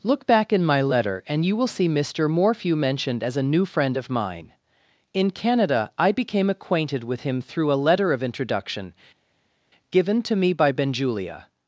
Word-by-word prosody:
"Look 265 +4 0
back 220 -4 +4
in 195 -5 +3
my 145 -3 +3
letter, 120 -8 0
and 150 +2 -1
you 195 +3 +1
will 255 +3 +1
see 185 -6 0
Mister 155 0 0
Morphew 180 +2 +1
mentioned 135 -4 -1
as 125 +3 -4
a 140 - 0
new 160 +8 +2
friend 145 -8 -1
of 130 -2 -5
mine, 95 -10 -5 0.6
in 190 0 +2
Canada. 205 - +1
I 185 +4 +4
became 210 -5 -1
acquainted 160 -9 -2
with 120 +1 -6
him 130 -3 -3
through 155 +3 -2
a 140 0 +1
letter 180 +3 +4
of 130 - -5
introduction, 105 -6 -5 1.0
given 200 +5 +3
to 225 0 -1
me 180 -2 +3
by 150 -5 +3
Benjulia. 125 -10 -3
155 Hz, 180 wpm, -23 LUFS, 130-195 Hz, 1.0 s, back